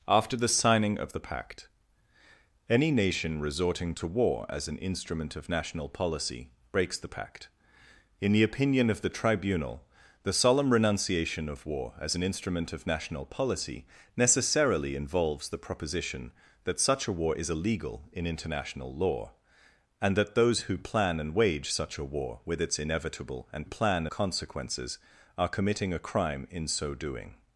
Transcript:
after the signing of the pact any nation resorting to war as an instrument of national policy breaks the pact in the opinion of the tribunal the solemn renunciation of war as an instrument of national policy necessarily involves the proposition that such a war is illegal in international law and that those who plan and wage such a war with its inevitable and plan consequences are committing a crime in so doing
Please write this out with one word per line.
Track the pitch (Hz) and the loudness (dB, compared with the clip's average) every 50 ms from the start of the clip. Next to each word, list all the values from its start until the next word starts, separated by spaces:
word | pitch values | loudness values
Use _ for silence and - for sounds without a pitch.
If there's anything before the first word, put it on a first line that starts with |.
| _ | _
after | - 101 110 110 - 131 | 6 4 4 4 2 -2
the | 117 120 | 0 2
signing | 113 - - - 117 113 110 107 104 104 | 2 2 4 6 6 6 6 4 2 0
of | - - - - | -2 -4 -6 -6
the | - | -8
pact | - - 76 62 - - - - - _ _ _ _ _ _ _ _ _ _ _ - - - _ _ _ _ _ _ - | -6 -6 -8 -8 -8 -10 -16 -18 -18 _ _ _ _ _ _ _ _ _ _ _ -20 -20 -20 _ _ _ _ _ _ 4
any | 113 123 151 165 | 4 4 6 6
nation | 147 117 98 92 85 - - 80 80 76 | 4 4 4 4 2 0 -2 -2 -2 -2
resorting | 73 76 73 80 90 87 87 - 90 85 80 | -2 -4 0 0 0 0 0 0 -4 -4 -4
to | - - | -4 -6
war | 82 87 120 120 92 67 57 52 - | -4 0 2 2 2 2 0 -4 -6
as | - 71 - | -6 -6 -6
an | 82 76 - | -6 -6 -4
instrument | - 92 92 - - - 85 80 78 71 - | -4 -4 -4 -4 -4 -6 -6 -4 -4 -6 -8
of | - - | -10 -6
national | - 87 80 76 - - 80 73 71 | -4 -4 -4 -4 -4 -8 -8 -8 -8
policy | - - 92 85 80 73 - - 62 60 64 - _ _ _ _ | -4 -4 -2 -2 -2 -2 -4 -6 -6 -8 -12 -16 _ _ _ _
breaks | - 98 92 - - | 0 0 0 0 -4
the | - - | -10 -10
pact | - - - 101 - _ - - - _ _ _ _ _ - - - - - _ _ _ _ | -10 -10 -10 -10 -10 _ -18 -20 -20 _ _ _ _ _ -20 -20 -20 -20 -20 _ _ _ _
in | 98 101 | 2 4
the | 104 107 | 6 6
opinion | 110 107 - - 139 139 135 131 123 113 | 6 4 4 0 2 4 4 4 4 4
of | 101 - | 2 0
the | - 92 | -2 -4
tribunal | - - - 113 110 92 95 98 98 82 71 60 58 69 - _ _ - - - _ _ _ | -4 0 2 2 2 2 0 0 0 0 -2 -4 -6 -10 -16 _ _ -20 -20 -20 _ _ _
the | 98 92 | -2 0
solemn | - - 123 127 143 143 135 120 | 4 6 6 6 6 4 4 4
renunciation | 113 110 107 101 98 - - 92 82 82 - - - 78 | 6 6 4 2 2 0 0 0 0 0 0 -2 -4 -4
of | 76 71 - - | -6 -6 -8 -6
war | 76 73 69 62 58 - - | -6 -4 -4 -4 -8 -8 -8
as | 73 80 - | -4 -2 -2
an | 87 90 | 0 0
instrument | 95 98 - - 95 90 85 85 - - | 0 -2 -2 -4 -2 -2 -2 -2 -4 -6
of | 80 - | -6 -2
national | 87 80 78 - - 82 71 67 | -2 -2 -2 -4 -6 -8 -8 -8
policy | - - - 135 127 98 - - - 62 60 - _ - - - _ _ | -10 -4 -2 -2 0 0 -2 -4 -6 -8 -10 -12 _ -20 -20 -20 _ _
necessarily | - 123 123 - 131 120 - - 151 151 131 95 78 71 69 67 | 2 4 6 6 4 4 2 4 4 4 4 4 2 0 -2 -2
involves | 69 73 69 87 90 85 78 73 69 - - | -4 -4 0 2 2 4 2 0 -2 -6 -8
the | - - | -8 -8
proposition | - - 90 - 85 73 85 85 - - - 65 62 58 _ _ - - _ _ _ | -6 -8 -6 -6 -4 -4 -4 -4 -4 -4 -6 -8 -10 -12 _ _ -20 -20 _ _ _
that | 92 90 - | -4 0 2
such | - - 135 135 - | 2 2 2 2 0
a | 117 98 | -4 -2
war | 82 80 80 78 | 0 0 0 0
is | - - - | 0 -2 -2
illegal | 82 80 85 113 113 87 76 65 55 - 73 - | -2 0 0 0 0 0 -2 -8 -8 -10 -14 -10
in | - 90 85 | -6 -4 -2
international | 85 80 78 - 80 76 71 65 - - 69 64 64 65 | -2 -2 -4 -4 -4 -4 -4 -6 -8 -10 -10 -10 -10 -2
law | 73 92 90 71 57 52 52 - _ _ _ _ _ - - _ _ _ _ _ _ | 0 0 2 2 0 -4 -10 -14 _ _ _ _ _ -20 -20 _ _ _ _ _ _
and | 101 98 98 | 0 2 4
that | 104 101 - - | 4 2 4 4
those | 120 117 120 117 - | 4 6 6 4 2
who | - - 95 92 | 0 -2 -4 -4
plan | - - - 113 101 90 85 80 | -4 -2 0 2 2 2 0 -2
and | 76 76 80 | -4 0 2
wage | 101 113 98 80 71 67 - | 4 4 4 2 0 -2 -4
such | - - 78 - - - | -2 -4 -4 -6 -6 -8
a | 73 | -8
war | 67 71 71 65 62 58 - _ | -4 -4 -4 -4 -6 -8 -10 _
with | 80 85 80 | -4 -2 -2
its | 85 76 - - | 0 -2 0 -2
inevitable | 76 78 80 80 - 78 - - 71 65 65 62 - _ - | 0 -2 -2 -2 -2 -4 -8 -8 -8 -8 -8 -10 -10 _ -10
and | 76 78 | -10 -10
plan | - - - 113 104 92 87 80 | -10 -4 0 0 2 2 2 0
consequences | 78 - - 104 92 - - - - - 76 64 58 - - 64 60 - - _ - - - - _ _ - | -2 -2 -2 -2 0 0 -4 -6 -6 -8 -8 -6 -6 -6 -6 -6 -8 -10 -12 _ -20 -20 -20 -20 _ _ 0
are | 90 87 | 0 0
committing | - - 98 101 104 - 104 95 87 | 2 0 2 2 2 0 0 -2 -2
a | 80 | -4
crime | - - - 110 90 78 71 67 67 - | -4 -2 0 0 0 2 -2 -4 -8 -8
in | 90 90 80 | -6 -6 -4
so | 76 - - 80 73 69 | -4 -2 -2 -2 -4 -4
doing | 64 80 73 65 58 50 50 50 _ _ _ _ | -4 -6 -6 -6 -6 -10 -12 -16 _ _ _ _